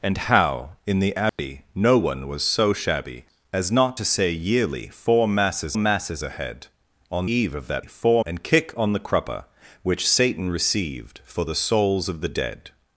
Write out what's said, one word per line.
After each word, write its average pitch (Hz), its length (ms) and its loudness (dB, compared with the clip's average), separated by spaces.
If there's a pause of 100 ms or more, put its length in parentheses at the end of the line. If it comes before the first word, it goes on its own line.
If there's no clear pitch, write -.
And 95 140 0
how, 71 540 2 (160)
in 98 120 2
the 98 160 2
Abbey, 71 460 -4 (140)
no 117 220 4
one 67 300 0
was 73 160 -4
so 104 300 2
shabby 67 520 -4 (280)
As 92 180 -2
not 127 260 2
to 107 80 -6
say 95 260 0
yearly 82 560 0
four 117 400 2
masses 101 500 0
masses 101 480 0
ahead, 65 460 -10 (420)
On 90 200 -2
eve 117 240 0
of 71 140 -10
that 69 180 -4
four, 117 420 2
and 85 160 -6
kick 160 340 2
on 107 180 0
the 98 60 0
crupper 60 440 -2 (400)
Which 90 240 0
Satan 107 420 2
received, 80 760 -4
for - 200 -4
the 80 100 -4
souls 98 540 2
of 85 120 -6
the 85 80 -2
dead! 58 420 -6 (280)